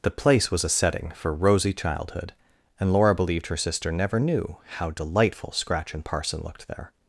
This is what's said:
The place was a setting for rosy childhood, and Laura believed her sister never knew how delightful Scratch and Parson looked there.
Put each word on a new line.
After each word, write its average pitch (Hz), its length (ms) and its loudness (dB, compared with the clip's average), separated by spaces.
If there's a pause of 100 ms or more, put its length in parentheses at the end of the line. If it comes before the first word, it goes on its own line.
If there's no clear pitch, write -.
The - 80 2
place - 380 4
was 90 140 0
a 78 60 -2
setting 80 460 0
for 80 180 -2
rosy 98 400 4
childhood, - 600 -6 (460)
and 98 120 2
Laura 101 220 6
believed 85 340 0
her 82 100 -4
sister - 340 -2
never 95 280 0
knew 127 380 0 (220)
how 82 140 -4
delightful 87 600 0
Scratch - 420 -4
and 76 120 -8
Parson 78 360 -4
looked - 260 -12
there. - 240 -12 (160)